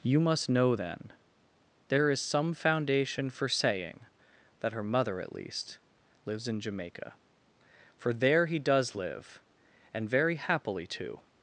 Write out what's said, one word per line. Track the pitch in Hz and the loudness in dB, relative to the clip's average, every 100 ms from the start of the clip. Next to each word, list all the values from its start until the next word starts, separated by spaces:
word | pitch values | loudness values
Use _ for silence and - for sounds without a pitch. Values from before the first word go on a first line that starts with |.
You | 123 143 | 4 4
must | 165 160 - | 4 2 2
know | 123 127 | 4 4
then, | 113 87 - - - _ _ _ _ _ _ _ | 2 -2 -8 -14 -20 _ _ _ _ _ _ _
there | 139 147 | 2 2
is | 135 | 0
some | - 147 160 | 0 0 0
foundation | 165 160 160 143 139 135 - 135 | 0 0 2 2 0 0 -2 -4
for | - 131 | -2 -2
saying, | - 131 98 85 - - _ _ _ _ _ | 2 0 0 -6 -12 -20 _ _ _ _ _
that | 113 | -4
her | 113 | -4
mother, | 104 123 117 92 | 0 0 0 -4
at | - | -6
least, | - - - - - _ _ _ _ | -10 -8 -10 -10 -16 _ _ _ _
lives | - 107 117 | -6 -4 -4
in | 110 | -4
Jamaica; | 107 101 87 - - - _ _ _ _ _ - - _ | -4 -6 -8 -10 -12 -14 _ _ _ _ _ -20 -20 _
for | 123 | -2
there | 117 131 160 | 2 4 4
he | 170 165 | 2 0
does | 143 139 123 | 4 4 2
live, | 104 90 58 - - _ _ _ _ - | -4 -6 -8 -12 -20 _ _ _ _ -12
and | 113 107 | -8 0
very | 127 165 160 | 2 2 -2
happily | - 165 - 95 78 | -2 -2 0 -6 -6
too. | - - - _ _ | -8 -8 -10 _ _